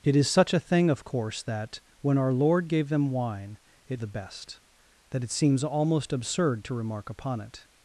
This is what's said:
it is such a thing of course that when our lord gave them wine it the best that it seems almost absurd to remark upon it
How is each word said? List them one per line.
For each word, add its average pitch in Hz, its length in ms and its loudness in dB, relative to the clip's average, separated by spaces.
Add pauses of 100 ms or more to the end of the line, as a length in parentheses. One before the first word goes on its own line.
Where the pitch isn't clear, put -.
it 143 120 4
is 139 120 6
such - 260 4
a 175 60 2
thing 175 300 4
of 139 140 0
course 110 400 -4
that 110 360 -8 (220)
when 139 160 2
our 131 160 2
lord 160 340 2
gave 156 220 0
them 143 220 2
wine 107 480 -6 (280)
it 127 140 -8
the 110 80 -6
best - 520 -12 (520)
that 123 120 -4
it 117 60 -8
seems 139 340 2
almost 151 480 0
absurd 127 540 -2
to 131 80 -6
remark 110 340 -6
upon 120 320 -6
it 104 260 -16 (180)